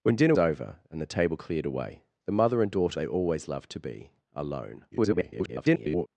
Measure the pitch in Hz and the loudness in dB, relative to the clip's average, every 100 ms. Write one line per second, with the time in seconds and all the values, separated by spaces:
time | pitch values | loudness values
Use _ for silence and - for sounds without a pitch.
0 | 117 113 160 151 82 73 52 - _ 80 | 2 4 6 6 4 2 -8 -14 _ -8
1 | 78 - 87 80 - 80 73 65 53 - | -4 2 2 0 -4 -4 -2 -4 -8 -12
2 | _ _ - 104 117 120 104 98 87 80 | _ _ -2 2 2 2 0 2 0 0
3 | 78 90 87 80 - 69 - - 65 53 | -4 -2 0 -2 -4 -10 -8 -12 -10 -12
4 | - _ _ - 73 71 52 57 _ - | -18 _ _ -8 -6 -6 -8 -16 _ 0
5 | 104 87 - - - - 156 165 - 170 | 2 2 -2 -6 -6 0 2 2 0 -2
6 | - | -4